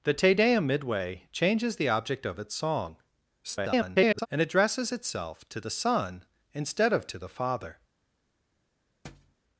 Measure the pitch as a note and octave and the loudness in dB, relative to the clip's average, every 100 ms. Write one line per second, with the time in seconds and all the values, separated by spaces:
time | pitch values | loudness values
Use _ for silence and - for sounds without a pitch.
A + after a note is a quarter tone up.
0 | - C#3+ F#3 G3 A3+ A#3 C#3+ C#3+ C3+ G#2 | 0 4 4 6 4 4 2 0 0 -2
1 | F2+ F2+ - - E3+ A3 A#3 G#3+ C#3+ A2 | -2 -6 -12 0 2 2 -2 -2 2 2
2 | A2+ C3+ G#2 F2+ G#2 - D#3 D3 E2+ E2 | 0 -4 -4 -6 -8 -4 -2 -2 -4 -10
3 | _ _ _ _ - - G2 B3+ F#2+ F#2 | _ _ _ _ -10 -4 0 0 2 4
4 | A3 G3+ A3+ D3 D#3 F3+ G#3 - B3 B3 | 4 2 -2 -2 2 2 2 0 -4 -6
5 | - G2+ E2 D#2 - A2+ G#2+ - A#3 A#3 | -6 -6 -6 -10 -10 -8 -6 -4 0 0
6 | F#2+ F2+ - _ _ C#3+ D3 - A3+ F3+ | -2 -8 -18 _ _ -8 -6 0 2 2
7 | - F2 F#2 - B2+ B2 E2 - _ _ | -2 -12 -12 -4 -2 -2 -6 -16 _ _
8 | _ _ _ _ _ _ _ _ _ _ | _ _ _ _ _ _ _ _ _ _
9 | - - _ _ _ | -20 -20 _ _ _